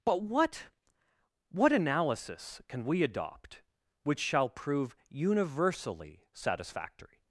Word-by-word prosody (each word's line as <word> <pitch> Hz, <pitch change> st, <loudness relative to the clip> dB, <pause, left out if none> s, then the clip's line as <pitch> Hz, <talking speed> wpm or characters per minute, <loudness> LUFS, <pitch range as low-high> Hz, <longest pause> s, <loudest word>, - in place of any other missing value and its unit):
But 180 Hz, +2 st, +2 dB
what 285 Hz, +10 st, +1 dB, 0.8 s
what 300 Hz, -, +6 dB
analysis 155 Hz, -, 0 dB
can 125 Hz, -3 st, -8 dB
we 165 Hz, +5 st, +2 dB
adopt -, -, -5 dB, 0.4 s
which 150 Hz, -1 st, 0 dB
shall 135 Hz, -2 st, +3 dB
prove 140 Hz, -3 st, -3 dB
universally 165 Hz, -, -1 dB
satisfactory? -, -, -6 dB
155 Hz, 100 wpm, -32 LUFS, 135-190 Hz, 0.8 s, what